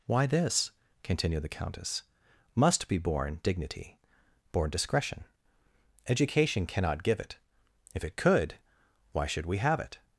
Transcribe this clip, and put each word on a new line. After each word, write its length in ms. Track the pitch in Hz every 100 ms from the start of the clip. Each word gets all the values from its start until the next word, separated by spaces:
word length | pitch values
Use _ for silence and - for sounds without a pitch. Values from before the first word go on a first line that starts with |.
"Why 200 | - 120
this," 460 | 139 156 170 - - _ _ _
continued 400 | - 90 85 80
the 60 | 76
countess, 540 | - - - - - _ _ _ _ _ -
"must 320 | 156 - -
be 100 | 95
born 420 | 85 73 69 78
dignity 540 | - 87 73 - - _ _ _ _ _ _
born 180 | 90 78
discretion 560 | - - 143 - - - _ _ _ _ _ _ _ -
Education 580 | 127 147 156 151 107 87
cannot 380 | - 87 76
give 160 | - 110
it: 180 | - - _ _ _ _ _
if 100 | -
it 120 | 78 -
could, 400 | 170 175 78 - _ _ _ _ _
why 160 | 78 73
should 180 | - 82
we 120 | 87
have 220 | 135 160
it?" 200 | - - _